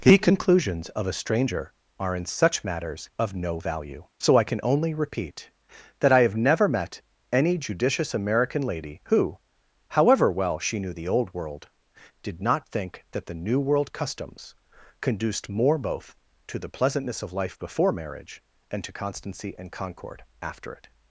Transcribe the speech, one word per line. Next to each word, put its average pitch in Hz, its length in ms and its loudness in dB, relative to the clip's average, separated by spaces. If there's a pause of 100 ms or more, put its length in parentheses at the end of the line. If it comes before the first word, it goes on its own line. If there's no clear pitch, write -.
The 185 160 10
conclusions 175 720 4
of 104 160 -4
a 92 80 -2
stranger 113 640 -2 (240)
are 92 160 -2
in 90 100 -4
such - 380 2
matters 82 560 -6
of 104 160 -2
no 87 240 -2
value; 78 480 -8 (120)
so 143 160 6
I 117 80 8
can 110 200 -2
only 151 320 0
repeat - 560 -6 (480)
that 135 120 6
I 127 100 8
have 107 140 4
never 143 320 4
met 101 360 -4 (280)
any 160 280 2
judicious 120 560 -2
American 113 480 0
lady 80 460 -6
who, 120 280 2 (520)
however 170 420 4
well 87 260 -2
she 107 220 -4
knew 90 160 -6
the 82 120 -6
Old 104 280 0
World, 78 340 -8 (540)
did 90 180 -8
not 127 280 0
think - 420 -6
that - 160 -6
the 85 180 -8
New 120 140 2
World 143 340 0
customs - 640 -10 (460)
conduced 110 480 -2
more 120 280 2
both 90 380 -6 (320)
to - 100 -8
the - 160 -8
pleasantness 135 480 -2
of 90 100 -8
life 95 280 -4
before 170 320 0
marriage, 76 500 -10 (300)
and 104 120 -6
to - 80 -12
constancy 98 680 -8
and 92 120 -12
concord - 520 -10 (180)
after - 320 -10
it. - 160 -20 (220)